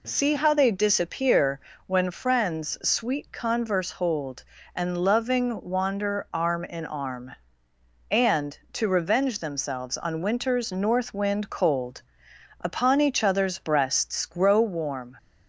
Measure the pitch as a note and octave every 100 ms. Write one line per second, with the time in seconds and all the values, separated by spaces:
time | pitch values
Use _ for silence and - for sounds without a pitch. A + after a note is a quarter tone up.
0 | - - C#4+ D4 D4+ D4+ C4 F#3 G#3 -
1 | F3 - C4+ F#3+ C#3 C#3 - - - F#3
2 | F#3 - B3+ B3+ G3 D#3+ D3+ - - -
3 | A3+ C#4 - - A#3 A#3+ A3+ G3 F3+ -
4 | F3 D#3 C3+ B2+ - - - - F3+ F3
5 | F#3 A3 A3+ B3+ B3 A3+ F3 F#3 F#3+ G3+
6 | G3+ G3+ - E3 E3+ E3+ E3+ E3+ D#3+ D3
7 | C3+ B2 B2+ - _ _ _ _ _ _
8 | _ A3 B3 D#3+ D3 - _ - G#3+ F#3
9 | E3+ A#3 C#4 G#3 D#3 C#3+ - B2+ B2+ -
10 | E3+ D#3+ F#3 A#3+ C4 B3 A3+ F#3 G3+ B3
11 | A#3 G3 G3+ G3+ G#3 - E3+ C3+ B2 C3
12 | _ _ - - - - - - B3+ C#4
13 | D4 - G#3 F#3+ F#3+ F3 - D3+ C3 -
14 | - - - F3 F#3+ G#3 A3+ E3+ D3+ C3+
15 | B2 B2+ _ _